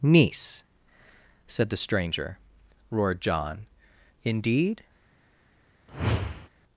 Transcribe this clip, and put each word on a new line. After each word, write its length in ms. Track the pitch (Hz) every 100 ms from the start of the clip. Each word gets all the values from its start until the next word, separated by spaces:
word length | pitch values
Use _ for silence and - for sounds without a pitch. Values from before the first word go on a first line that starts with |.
"Niece?" 600 | 143 165 131 - - - _ _ _ _ - - - _ -
said 220 | - 110
the 80 | 107
Stranger," 640 | - 104 85 - 76 92 - - - _ _
"Roared 300 | 110 101 90
John. 460 | - 82 76 95 107 _ _ _ _ _
"Indeed?" 600 | 120 110 113 127 180 220 - _ _ _ _ _ _ _ _ _ - 131 117 110 - - - _ _